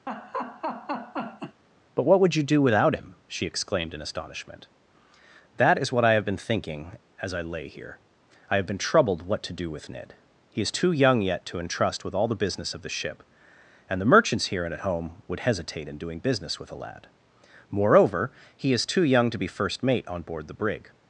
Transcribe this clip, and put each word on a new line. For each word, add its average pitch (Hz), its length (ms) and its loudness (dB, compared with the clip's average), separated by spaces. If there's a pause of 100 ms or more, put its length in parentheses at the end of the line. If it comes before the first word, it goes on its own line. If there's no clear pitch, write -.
(1900)
"But 131 100 0
what 180 160 6
would 170 160 4
you 156 80 2
do 147 180 4
without 123 320 6
him?" - 220 -12 (100)
she - 200 -6
exclaimed 82 480 -4
in 76 60 -12
astonishment. - 680 -12 (880)
"That 160 200 6
is 127 140 -4
what 120 140 2
I 113 80 6
have 107 120 4
been 101 120 -2
thinking 80 640 -6 (220)
as 92 140 -6
I 85 80 -4
lay 82 240 -8
here. 62 320 -16 (500)
I 101 80 0
have 98 100 0
been 101 120 -4
troubled 104 440 4
what 98 220 -4
to - 80 -10
do 85 180 -6
with 73 180 -12
Ned. 62 260 -14 (380)
He 113 80 -4
is 101 100 -2
too 180 220 0
young 131 280 4
yet 92 260 -2
to 92 120 -8
entrust 87 460 -2
with 90 100 -8
all 107 140 2
the 113 80 -2
business 90 380 -4
of 76 80 -14
the - 60 -12
ship, - 360 -8 (640)
and 92 120 -2
the 113 120 6
merchants 214 340 4
here 87 180 -2
and 82 100 -4
at - 60 -10
home 85 460 -4
would 90 140 -6
hesitate 85 480 -2
in 73 100 -10
doing 82 220 -8
business 101 400 -4
with 78 100 -14
a 78 60 -10
lad. 57 320 -14 (640)
Moreover, 104 600 4 (260)
he 135 160 0
is 117 140 0
too - 160 2
young 123 280 6
to 107 80 -8
be 95 100 -2
first - 340 -4
mate 123 240 0
on 87 160 -8
board 80 240 -8
the - 80 -14
brig. 101 360 -4 (180)